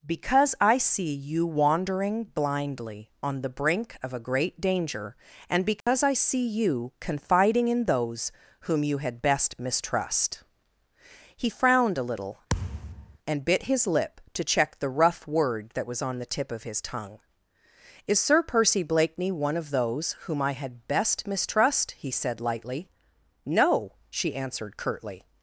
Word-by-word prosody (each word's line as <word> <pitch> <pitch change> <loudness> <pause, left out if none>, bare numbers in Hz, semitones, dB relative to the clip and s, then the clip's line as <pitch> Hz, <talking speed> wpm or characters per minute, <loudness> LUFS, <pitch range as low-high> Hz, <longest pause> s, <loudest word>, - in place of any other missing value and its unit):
"Because 265 - +3
I 220 +5 +6
see 185 - +1
you 150 +4 -2
wandering 185 +8 +1
blindly 140 - -4
on 140 -2 -3
the 135 -1 -5
brink 160 - -1
of 130 -1 -7
a - - -5
great 130 +8 -2
danger, 165 - -2 0.3
and 180 +1 +2
because 235 +5 +1
I 280 -1 +4
see 255 -1 +2
you 190 - -1
confiding 190 +9 +3
in 240 0 +1
those, 120 - -1 0.3
whom 155 -3 0
you 145 -1 0
had 125 -4 -6
best 140 -2 +2
mistrust." 125 0 0 0.9
He 240 -3 -1
frowned 250 - +4
a - - -1
little, 105 -5 -7 0.9
and 145 -3 -3
bit 180 +2 +3
his 265 -3 +2
lip 165 -6 -1
to 170 - -2
check 155 0 +2
the 140 - -2
rough 165 +4 +3
word 125 -9 0
that - - -3
was 120 0 -5
on 130 -1 -3
the 125 - -5
tip 140 - -4
of 115 -2 -8
his 110 -1 -3
tongue. 105 0 -9 0.9
"Is 205 - +4
Sir 300 +9 +6
Percy 225 - +4
Blakeney 160 +3 +1
one 150 -3 -1
of 160 -4 -5
those 130 +3 -1
whom 155 -6 -3
I 140 0 0
had 125 -3 -10
best 210 -1 +1
mistrust?" 215 +7 +2
he 135 - -9
said 120 -2 -2
lightly. 120 - -5 0.6
"No," - - +3 0.2
she - - -2
answered 130 -6 -6
curtly. - - -6
150 Hz, 155 wpm, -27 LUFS, 125-195 Hz, 0.9 s, I